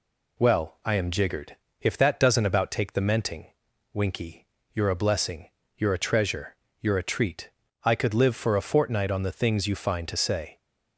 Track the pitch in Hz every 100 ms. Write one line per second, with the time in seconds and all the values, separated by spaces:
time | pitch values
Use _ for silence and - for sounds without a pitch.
0 | _ _ _ _ 120 95 78 _ - 104
1 | 87 95 98 76 73 - _ _ 113 -
2 | 139 - 127 117 104 98 95 - 104 -
3 | 101 110 - 80 - _ _ _ _ 104
4 | 101 - 82 - _ _ _ 110 104 92
5 | 104 104 - 80 - _ _ _ 104 92
6 | - 113 101 76 73 _ _ _ 107 95
7 | - - 104 - - _ _ _ 117 117
8 | 120 110 131 117 117 101 - 147 - 110
9 | 98 95 95 - 117 107 98 98 - 87
10 | 82 - - 90 76 - _ _ _